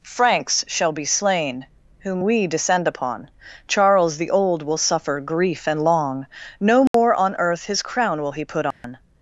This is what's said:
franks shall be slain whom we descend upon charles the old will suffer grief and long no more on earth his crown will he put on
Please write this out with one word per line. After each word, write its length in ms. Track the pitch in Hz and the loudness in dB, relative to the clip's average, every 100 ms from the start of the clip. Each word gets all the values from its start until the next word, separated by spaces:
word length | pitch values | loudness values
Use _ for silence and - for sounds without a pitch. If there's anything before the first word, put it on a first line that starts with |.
franks 600 | - - 247 180 131 - - | -14 2 2 2 0 -4 -4
shall 240 | - 170 | -2 -2
be 140 | 156 | -2
slain 600 | 143 - 202 185 147 127 - _ _ _ | -4 0 0 0 -2 -6 -12 _ _ _
whom 260 | 196 185 | -6 -2
we 240 | 190 233 180 | 0 0 0
descend 400 | 156 - 180 160 | -2 0 0 0
upon 460 | - 127 113 135 _ - - - | -2 -6 -6 -12 _ -20 -20 -4
charles 520 | - 196 196 170 151 | 2 6 6 4 0
the 120 | 170 | 0
old 320 | 196 190 170 | 2 2 0
will 160 | 147 156 | -2 -2
suffer 420 | - 165 - 143 | 0 -2 -2 -6
grief 460 | 139 160 185 151 - | -4 0 0 0 -4
and 160 | 151 | 0
long 440 | 160 165 143 135 135 - - - | 2 2 0 -6 -10 -16 -20 -2
no 240 | 202 247 | 2 4
more 320 | 269 233 233 214 | 4 4 4 2
on 180 | 190 - | 0 0
earth 240 | 175 170 | -2 -2
his 180 | - 196 | -4 -6
crown 400 | - 247 220 156 | -4 -2 0 -2
will 80 | 147 | -4
he 100 | 143 | -6
put 200 | 147 165 | -6 -4
on 360 | 143 - 123 123 _ _ | -4 -6 -14 -16 _ _